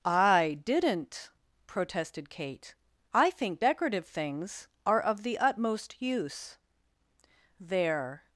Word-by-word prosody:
"I 175 -4 +5
didn't," 330 +6 0 0.4
protested 165 -5 -5
Kate. 140 -6 -10 0.4
"I - - +7
think 235 - -4
decorative 255 - +1
things 155 +4 -7 0.2
are 220 +2 +5
of 215 -1 -1
the 230 -2 -3
utmost 230 -4 0
use." 255 - -4 1.0
"There!" 160 -8 -2
190 Hz, 100 wpm, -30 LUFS, 160-230 Hz, 1.0 s, I